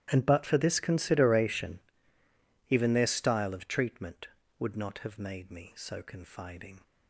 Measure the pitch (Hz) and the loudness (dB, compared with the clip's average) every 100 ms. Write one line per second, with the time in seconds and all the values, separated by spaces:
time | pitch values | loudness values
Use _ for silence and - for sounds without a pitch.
0 | - 135 131 143 - 151 160 - - 165 | 2 2 6 4 4 2 2 0 0 -2
1 | - 151 127 113 113 - 87 87 _ _ | 2 4 6 6 2 -4 -8 -10 _ _
2 | _ _ _ _ _ _ _ 127 117 120 | _ _ _ _ _ _ _ 2 4 4
3 | 120 - 135 110 101 92 - - 120 - | 2 0 0 0 -2 -6 -6 -2 -2 -4
4 | 87 - - _ _ _ 120 107 104 - | -12 -12 -20 _ _ _ -6 -4 -6 -6
5 | 110 104 98 95 92 87 90 - - 95 | -12 -8 -8 -8 -12 -16 -16 -16 -12 -12
6 | - 90 87 - 90 90 92 95 _ _ | -12 -16 -16 -14 -12 -12 -16 -18 _ _